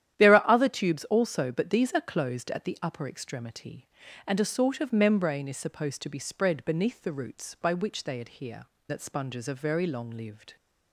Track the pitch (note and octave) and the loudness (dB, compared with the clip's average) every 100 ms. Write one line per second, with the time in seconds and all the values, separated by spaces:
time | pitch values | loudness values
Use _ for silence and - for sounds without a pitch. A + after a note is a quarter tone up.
0 | _ _ G#3 G#3 - A#3 C4 - F3+ D#3 | _ _ 10 10 8 4 4 2 -2 -2
1 | - A3 A#3 - C3 A#2+ F3 A3 B3 E4+ | 0 0 2 -2 -2 -2 0 2 2 0
2 | - F3 B2+ B2 - - - - E3+ - | 0 -2 -2 -4 -6 -6 -6 -6 -8 -6
3 | C3+ - - C3 A#2 - - B2 _ _ | -10 -10 -10 -10 -10 -12 -16 -16 _ _
4 | - - - G3 G#3 - B3+ C4 C#4+ G#3+ | -20 -14 -2 0 0 2 0 0 0 4
5 | G#3 G#3 F3 C#3+ C#3 C3 D#3 - D3+ - | 4 4 2 -2 -6 -8 -8 -4 -6 -6
6 | D3 C#3+ - - F#3+ D3 - D#3+ A3 - | -10 -10 -10 0 0 0 -2 0 -2 -2
7 | F#3+ C#3 A#2 - - - E3+ F3 G#3+ - | -8 -6 -10 -12 -16 -2 -2 0 -4 -6
8 | - B2 A#2 - B2+ A2 - _ - D3 | -8 -8 -10 -12 -12 -12 -18 _ -12 -10
9 | - D3 C3 A#2+ A#2 C3 D3+ D#3+ F3+ B2+ | -6 -6 -6 -6 -8 -6 -2 -2 -2 -4
10 | A#2 A#2 A2 G#2 - - _ _ _ | -8 -10 -12 -14 -20 -20 _ _ _